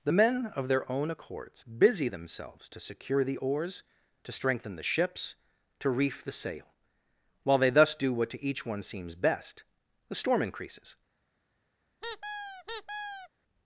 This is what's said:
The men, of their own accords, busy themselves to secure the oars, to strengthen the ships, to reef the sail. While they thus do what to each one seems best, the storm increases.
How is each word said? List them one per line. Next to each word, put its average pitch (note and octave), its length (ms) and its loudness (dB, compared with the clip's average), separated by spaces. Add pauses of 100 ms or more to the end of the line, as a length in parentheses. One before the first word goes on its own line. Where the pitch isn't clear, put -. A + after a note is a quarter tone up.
The D3 80 0
men, A3+ 460 4
of C3 140 -4
their C3 200 2
own C#3 220 -2
accords, F#2 540 -10
busy D#3 440 4
themselves E2+ 640 -8
to - 100 -14
secure C3+ 440 0
the C3 140 -2
oars, D3 440 -2 (420)
to - 80 -10
strengthen A#2 440 0
the D#2 80 -10
ships, - 520 -2 (440)
to C#3 100 2
reef C3 340 0
the C3+ 80 -8
sail. - 420 -6 (720)
While C3+ 140 6
they C3 120 6
thus D3 240 8
do C3+ 180 0
what A#2 180 0
to - 140 -10
each C#3 220 -4
one G#2 160 -4
seems F2 340 -8
best, A2+ 480 -2 (440)
the - 80 -6
storm B3 260 2
increases. - 540 -8 (2750)